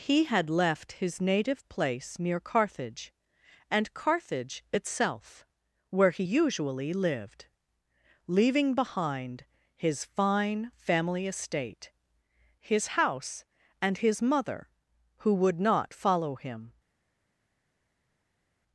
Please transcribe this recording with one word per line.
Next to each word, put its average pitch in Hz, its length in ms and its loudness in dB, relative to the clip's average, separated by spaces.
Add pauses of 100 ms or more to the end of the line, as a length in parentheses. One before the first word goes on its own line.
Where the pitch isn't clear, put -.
He 294 220 4
had 208 260 2
left 165 440 0
his - 280 -4
native 202 480 0
place 131 480 -4
near 175 220 0
Carthage 165 720 -2 (560)
and 214 240 0
Carthage 160 680 -4 (100)
itself, - 720 -4 (460)
where 190 180 6
he 190 140 -2
usually 170 720 0
lived 156 540 -4 (840)
leaving 254 460 4
behind 139 720 -4 (300)
his 160 300 -2
fine 208 720 -2
family 175 500 0
estate, - 640 -8 (720)
his - 340 -2
house, 175 500 -2 (380)
and 190 160 0
his 226 240 2
mother, 247 460 -2 (540)
who 214 120 4
would 185 240 2
not 190 340 0
follow 165 440 0
him. 117 380 -12 (2000)